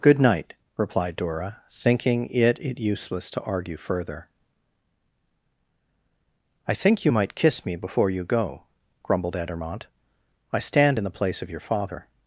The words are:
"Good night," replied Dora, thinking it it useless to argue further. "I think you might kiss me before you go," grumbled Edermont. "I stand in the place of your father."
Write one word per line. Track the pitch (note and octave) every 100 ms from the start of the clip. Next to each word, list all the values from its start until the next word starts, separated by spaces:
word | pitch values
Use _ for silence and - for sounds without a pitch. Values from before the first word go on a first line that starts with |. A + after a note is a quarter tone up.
"Good | D3 C#3
night," | C3 F2 - - _ -
replied | G#2 - F2+
Dora, | E2 F2 D#2+ F#2+ - _
thinking | - A#2+ B2 B2+ A#2+ A#2+
it | B2 A#2 A#2+
it | B2+ B2+
useless | G#2+ G2+ - F#2 -
to | -
argue | - F#2+ F2+ D#2+
further. | - F2+ E2+ D#2 - _ _ _ _ _ _ _ _ _ _ _ _ _ _ _ _ _ _ _ _ _ _ _ -
"I |
think | G2+ F#3+ A3+
you | D#3+
might | A2+ G2 -
kiss | D#3 - G#2
me | F2
before | G2 - G2
you | F#2
go," | F2+ A#2 F#2 C#2 _ _ _ _
grumbled | - F#2 F2 F2+
Edermont. | E2+ E2 E2 F#2 - _ _ _ _ _ _
"I | A#2+
stand | - D3 C#3+ B2+
in |
the | G2 -
place | F#2+ F2
of | F2+
your | D#2+
father." | - G#2+ F#2+ E2 - _